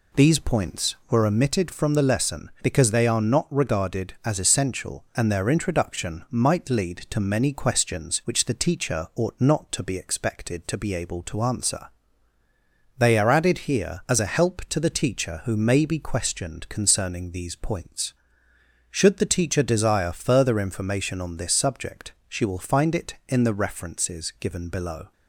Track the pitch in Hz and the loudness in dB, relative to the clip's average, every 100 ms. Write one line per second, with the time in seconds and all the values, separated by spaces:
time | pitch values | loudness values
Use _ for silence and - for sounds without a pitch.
0 | _ - 147 151 - 113 85 - - - | _ 6 6 6 2 0 -2 -4 -6 -6
1 | _ 117 107 104 139 - 165 - 151 147 | _ 2 4 2 2 2 -2 -2 0 2
2 | 135 117 - - - - 131 - 120 117 | 2 2 -2 -6 -14 -4 0 2 4 4
3 | 117 113 107 143 - 139 139 107 95 95 | 2 2 4 2 2 -2 0 0 0 -4
4 | 92 - 117 95 90 - 139 - - - | -8 -6 -6 0 2 2 2 -4 -10 -14
5 | _ - 110 101 98 165 - 156 - - | _ 0 2 2 2 0 2 0 0 -4
6 | 90 80 - 120 123 175 - 120 87 87 | -8 -10 -6 2 2 2 0 -2 -2 -8
7 | - 117 98 107 139 139 123 - - 85 | -6 -2 0 2 0 0 0 0 -2 -6
8 | 78 - - - - - - 170 - 82 | -6 -4 -2 -2 -2 0 0 0 -2 -4
9 | 80 - 113 _ 127 156 - - 95 92 | -4 -4 -4 _ 4 4 0 -8 -4 -6
10 | - - 110 - - 87 - 98 104 90 | -4 -4 -4 -6 -10 -10 -6 -6 -4 -4
11 | 85 90 - 104 120 113 - - - _ | -4 -8 -6 -2 -2 0 -4 -6 -14 _
12 | _ _ _ _ _ _ _ _ _ - | _ _ _ _ _ _ _ _ _ 2
13 | 120 113 104 147 175 175 - 131 80 85 | 4 6 6 4 4 0 -2 -2 -4 -10
14 | - 123 95 - 175 - - 160 156 - | 0 0 2 2 0 0 -6 -2 -2 0
15 | 143 - - 80 - 107 110 135 156 160 | -4 -2 -8 -6 -2 0 4 4 2 -2
16 | - - - - 87 78 - - 101 - | -2 -2 -2 -6 -10 -12 -10 -2 2 2
17 | 92 90 90 90 87 - - 98 - - | 0 -6 -8 -8 -8 -8 -6 -6 -8 -8
18 | - _ _ _ _ _ _ _ _ - | -8 _ _ _ _ _ _ _ _ 4
19 | 196 196 196 - 156 - 117 113 110 104 | 4 4 0 0 0 0 2 2 2 2
20 | 87 - - 127 127 107 95 - 95 101 | 0 -4 2 4 4 2 -2 -4 -4 -4
21 | - 92 90 85 87 - 139 - - - | -4 -6 -8 -8 -2 0 0 -4 -12 -12
22 | - _ _ - 110 92 - 139 160 170 | -20 _ _ -4 -2 -2 0 2 2 -2
23 | - - - 127 117 101 98 - 85 - | -6 -18 -2 2 2 2 -4 -4 -12 -6
24 | - 85 - - 98 87 87 95 87 80 | -6 -6 -10 -6 -6 -6 -6 -6 -6 -8
25 | - _ | -14 _